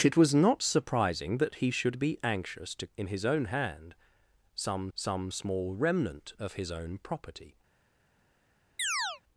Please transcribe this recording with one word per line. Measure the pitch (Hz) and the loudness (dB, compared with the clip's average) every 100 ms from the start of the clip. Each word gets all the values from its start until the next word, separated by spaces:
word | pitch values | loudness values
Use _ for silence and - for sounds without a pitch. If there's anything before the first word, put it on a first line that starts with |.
It | 143 170 | 6 8
was | 156 | 8
not | 143 190 277 | 8 6 4
surprising | - 156 - 123 95 85 76 123 | 2 0 2 2 2 0 -2 0
that | 151 | 0
he | - 127 | 0 0
should | - 127 127 | 2 -2 0
be | 143 - | -2 0
anxious | 117 101 85 - 90 | -2 -2 -4 -10 -12
to | - 90 - | -10 -10 -6
in | 95 | -4
his | 101 110 | -2 0
own | 156 107 | 0 -2
hand | 131 120 76 82 - _ _ _ _ _ | -2 -4 -8 -16 -20 _ _ _ _ _
some | - - 95 95 | -8 -4 -2 -4
some | - - 95 92 | -6 -4 -2 -2
small | - 101 95 92 | -4 -2 -2 -2
remnant | 95 160 180 107 73 - - | 0 0 2 0 -4 -16 -10
of | 101 | -8
his | - 87 | -6 -6
own | 82 82 95 | -6 -6 -8
property. | - 165 - - 78 _ _ _ _ _ _ _ _ _ _ _ _ - 1077 1077 831 587 _ | -8 -10 -10 -16 -20 _ _ _ _ _ _ _ _ _ _ _ _ -4 0 0 -2 -6 _